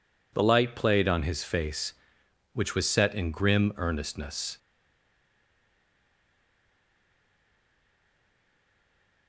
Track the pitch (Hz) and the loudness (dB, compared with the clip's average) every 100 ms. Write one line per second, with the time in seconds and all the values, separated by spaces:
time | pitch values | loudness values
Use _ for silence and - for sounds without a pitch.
0 | _ _ _ - 107 117 123 - 113 101 | _ _ _ 0 4 4 2 0 2 4
1 | 95 87 73 78 - 87 78 76 - _ | 4 2 0 -4 -4 -4 -4 -6 -10 _
2 | _ _ _ _ _ 120 98 98 - - | _ _ _ _ _ -4 -2 -2 0 2
3 | 104 104 85 78 98 101 104 - 87 78 | 2 2 -6 0 2 4 2 0 -2 -2
4 | - - 73 - - - _ _ _ _ | -6 -10 -10 -10 -10 -12 _ _ _ _
5 | _ _ _ _ _ _ _ _ _ _ | _ _ _ _ _ _ _ _ _ _
6 | _ _ _ _ _ _ _ _ _ _ | _ _ _ _ _ _ _ _ _ _
7 | _ _ _ _ _ _ _ _ _ _ | _ _ _ _ _ _ _ _ _ _
8 | _ _ _ _ _ _ _ _ _ _ | _ _ _ _ _ _ _ _ _ _
9 | _ _ | _ _